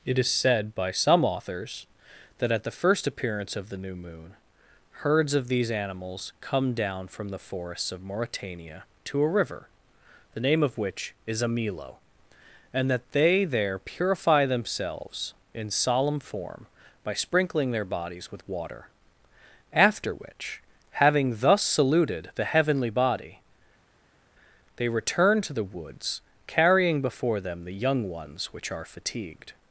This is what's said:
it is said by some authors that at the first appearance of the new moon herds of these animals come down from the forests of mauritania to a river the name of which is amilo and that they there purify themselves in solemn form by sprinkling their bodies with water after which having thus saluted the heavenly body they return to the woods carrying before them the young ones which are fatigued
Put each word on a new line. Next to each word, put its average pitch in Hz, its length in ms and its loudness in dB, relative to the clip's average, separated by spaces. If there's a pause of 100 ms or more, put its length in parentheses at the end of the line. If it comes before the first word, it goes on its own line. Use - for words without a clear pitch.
it 127 140 0
is 123 140 2
said 107 420 2
by 92 180 -2
some 165 320 4
authors 92 640 -4 (540)
that 120 120 0
at 110 120 0
the - 80 -4
first - 340 2
appearance 107 500 -4
of 101 140 -8
the 101 80 -8
new 95 180 -8
moon 87 400 -14 (680)
herds 147 320 4
of 131 120 0
these 123 220 0
animals 95 720 -6
come 135 320 0
down 98 340 -4
from 101 220 -10
the 98 100 -6
forests 87 520 -8
of 90 100 -10
mauritania 92 840 -8 (200)
to 139 160 -2
a 147 80 2
river 175 400 -2 (640)
the - 60 -8
name 151 240 4
of 131 120 2
which - 380 -4 (140)
is 113 160 -2
amilo 104 540 -2 (760)
and 131 160 0
that 127 240 -2
they 175 320 4
there 104 320 0
purify 165 720 2
themselves - 880 -4 (180)
in 110 160 -8
solemn 139 500 0
form 98 460 -10 (380)
by 107 100 -4
sprinkling 165 580 0
their 110 140 0
bodies 87 460 -6
with - 180 -12
water 82 360 -8 (840)
after 180 420 4
which - 500 -12 (300)
having 143 480 4
thus 165 200 6
saluted 131 760 2
the 107 80 0
heavenly 147 440 2
body 110 480 0 (1400)
they 120 140 0
return 185 520 2
to 147 120 -8
the 113 100 0
woods 85 580 -8 (240)
carrying 170 560 4
before 120 380 0
them 87 240 -6
the 90 100 -8
young 123 300 2
ones 80 500 -8
which - 160 -8
are 82 160 -6
fatigued - 680 -10 (160)